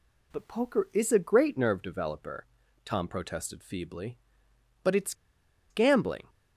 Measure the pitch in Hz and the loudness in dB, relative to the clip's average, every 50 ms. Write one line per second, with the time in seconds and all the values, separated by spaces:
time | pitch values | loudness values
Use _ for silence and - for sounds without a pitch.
0 | _ _ _ _ _ _ - 220 - - - 220 247 247 - 247 247 - - 190 | _ _ _ _ _ _ -14 -14 -14 -8 -4 -4 -4 0 0 0 0 2 0 -2
1 | 233 - 247 202 170 - 202 233 311 302 - 131 123 113 101 90 - 95 78 90 | 2 4 4 2 4 6 4 6 6 4 0 0 2 2 2 0 -4 -8 -6 -4
2 | 82 78 78 76 - 76 69 - - _ _ _ _ _ _ _ _ - 113 98 | -4 -4 -4 -6 -10 -12 -12 -12 -14 _ _ _ _ _ _ _ _ -4 -2 -2
3 | 87 - - 95 87 - 87 80 - - - 82 - - 101 90 85 82 90 85 | -2 -4 -6 -8 -6 -6 -8 -8 -8 -10 -14 -16 -14 -12 -10 -10 -10 -10 -10 -10
4 | 95 120 123 _ _ _ _ _ _ _ _ _ _ _ _ _ _ 185 185 202 | -10 -10 -12 _ _ _ _ _ _ _ _ _ _ _ _ _ _ 0 0 0
5 | 196 - - _ _ _ _ _ _ _ _ _ _ _ _ - 220 269 285 226 | -2 -4 -12 _ _ _ _ _ _ _ _ _ _ _ _ 2 4 4 4 4
6 | 151 92 69 53 - _ _ _ _ _ _ | 2 0 -6 -6 -12 _ _ _ _ _ _